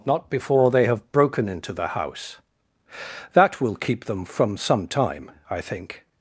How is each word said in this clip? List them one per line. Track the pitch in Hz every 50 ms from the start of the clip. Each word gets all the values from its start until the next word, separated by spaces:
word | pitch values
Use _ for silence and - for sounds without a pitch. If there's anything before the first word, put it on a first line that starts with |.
| _
"Not | 131 143 165 - _
before | - 127 - - 139 135 127 127
they | 127 127 120
have | 113 120 104 _ _
broken | - 143 143 143 147 - 113
into | 101 92 85 - - 95
the | 85 85
house. | 82 - 101 80 69 - - - - - - _ _ _ _ _ _ _ _ _ _ - - - - - - - - _
That | 170 190 190 - -
will | 135 113 98
keep | - - - 120 - -
them | - 107 95 92
from | - - - 131 104 101
some | - - - 143 107 87
time, | - - 143 131 82 71 73 64 - - _ _ -
I | 95 87
think." | - - 110 90 90 - - - _ _ _ _